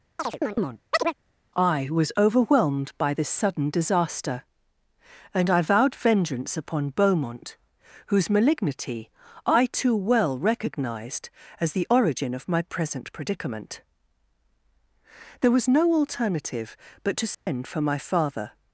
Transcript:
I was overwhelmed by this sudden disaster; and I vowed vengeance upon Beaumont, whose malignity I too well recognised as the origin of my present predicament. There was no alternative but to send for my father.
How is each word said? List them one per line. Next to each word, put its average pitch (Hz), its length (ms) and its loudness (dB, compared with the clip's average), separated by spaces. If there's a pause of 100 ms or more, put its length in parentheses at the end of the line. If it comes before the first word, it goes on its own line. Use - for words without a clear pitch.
(1600)
I 170 320 2
was 160 300 2
overwhelmed 208 800 2
by 147 160 0
this 151 160 -2
sudden 160 400 -2
disaster; 160 760 -2 (880)
and 180 160 2
I 175 100 6
vowed 208 340 2
vengeance 185 600 0
upon 147 320 -4
Beaumont, 147 720 0 (480)
whose 196 240 0
malignity 202 800 0 (340)
I 247 220 4
too 240 280 0
well 190 440 0
recognised 131 880 -4 (320)
as 165 140 -2
the 185 180 -2
origin 143 460 0
of - 120 -10
my 170 140 0
present - 500 -8
predicament. 127 720 -8 (1600)
There 247 100 4
was 240 180 2
no 320 240 4
alternative 202 840 -2 (260)
but - 140 -2
to 233 100 -4
send 127 400 -6
for - 160 -6
my 147 160 0
father. 139 540 -4 (220)